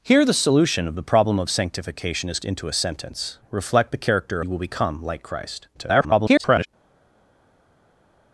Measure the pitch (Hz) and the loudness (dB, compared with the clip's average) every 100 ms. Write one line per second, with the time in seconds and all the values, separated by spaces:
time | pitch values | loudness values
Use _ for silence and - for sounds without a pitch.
0 | - 269 269 175 151 139 165 - 85 82 | 6 4 6 2 4 4 4 0 -4 -6
1 | - 113 107 101 87 - 92 - 90 - | 2 4 4 0 0 -2 -2 -4 -10 -8
2 | 90 80 90 85 - 95 82 - 90 80 | -6 -4 -6 -6 -6 -6 -4 -4 -4 -6
3 | - - - - _ 104 - 117 117 - | -12 -10 -12 -12 _ -8 2 2 2 -4
4 | - 101 - 90 87 90 87 - 107 78 | 0 0 0 -6 -4 -4 -6 -4 -4 -4
5 | 82 82 - 69 - - _ - - 127 | -8 -10 -8 -10 -10 -16 _ -14 0 0
6 | 147 107 107 277 - 120 - _ _ _ | 4 2 4 2 4 2 0 _ _ _
7 | _ _ _ _ _ _ _ _ _ _ | _ _ _ _ _ _ _ _ _ _
8 | _ _ _ | _ _ _